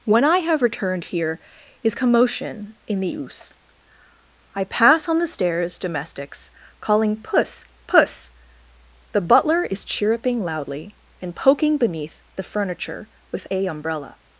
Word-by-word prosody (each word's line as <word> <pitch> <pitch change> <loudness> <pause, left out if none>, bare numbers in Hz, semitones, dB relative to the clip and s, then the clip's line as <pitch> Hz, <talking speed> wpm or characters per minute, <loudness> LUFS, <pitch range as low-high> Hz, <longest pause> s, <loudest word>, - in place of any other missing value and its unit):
When 225 +4 +4
I 330 +5 +5
have 325 -5 0
returned 190 -7 -1
here 165 -2 -3 0.4
is 225 - +3
commotion 235 -3 +1
in 205 -3 -2
the 190 +8 -3
'ouse. 295 - -8 1.0
I 195 -1 -2
pass 275 - +5
on 325 0 +2
the 340 - +1
stairs 175 - -1
domestics 150 -4 -5 0.3
calling 215 0 +2
'Puss, 220 - 0 0.2
puss!' 65 - +5 0.8
The 205 - +1
butler 320 - +4
is 195 +1 -4
chirruping 230 +1 0
loudly 155 +3 -6 0.2
and 180 -2 -8
poking 295 - +3
beneath 165 - -3
the 190 - -5
furniture 200 +2 -5 0.2
with - - -7
a 190 0 -1
umbrella. 155 -3 -6
205 Hz, 135 wpm, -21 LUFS, 175-245 Hz, 1.0 s, I